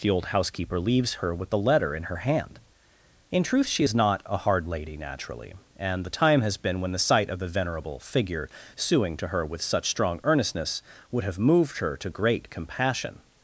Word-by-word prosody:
The 105 Hz, -, +2 dB
old 90 Hz, -3 st, +1 dB
housekeeper 90 Hz, +1 st, -1 dB
leaves 120 Hz, +6 st, +2 dB
her 85 Hz, -2 st, -3 dB
with 95 Hz, +2 st, -8 dB
the 105 Hz, -, +2 dB
letter 130 Hz, -, +3 dB
in 80 Hz, -, -7 dB
her 85 Hz, 0 st, -6 dB
hand. -, -, -2 dB, 0.7 s
In 180 Hz, 0 st, +3 dB
truth 260 Hz, +6 st, +2 dB
she 160 Hz, -, +3 dB
is 130 Hz, -6 st, +3 dB
not 105 Hz, -4 st, +3 dB
a 100 Hz, -, -2 dB
hard 95 Hz, -5 st, +1 dB
lady 80 Hz, -2 st, -7 dB
naturally, 75 Hz, +4 st, -10 dB, 0.2 s
and 95 Hz, -1 st, -3 dB
the 90 Hz, -, -9 dB
time 150 Hz, -, +5 dB
has 105 Hz, -3 st, 0 dB
been 95 Hz, -3 st, -2 dB
when 90 Hz, 0 st, -3 dB
the 90 Hz, -, -3 dB
sight 100 Hz, -1 st, +5 dB
of 90 Hz, 0 st, -6 dB
the 95 Hz, -, -4 dB
venerable 85 Hz, -4 st, -4 dB
figure -, -, -2 dB, 0.3 s
suing -, -, +2 dB
to -, -, -5 dB
her 85 Hz, -, -1 dB
with 80 Hz, +2 st, -9 dB
such -, -, +1 dB
strong 85 Hz, -1 st, 0 dB
earnestness 145 Hz, -, +1 dB, 0.3 s
would 120 Hz, 0 st, -1 dB
have 100 Hz, -2 st, -5 dB
moved 155 Hz, +5 st, +4 dB
her -, -, -2 dB
to -, -, -7 dB
great 115 Hz, +2 st, 0 dB
compassion. 125 Hz, +10 st, -3 dB
95 Hz, 205 wpm, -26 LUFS, 85-120 Hz, 0.7 s, time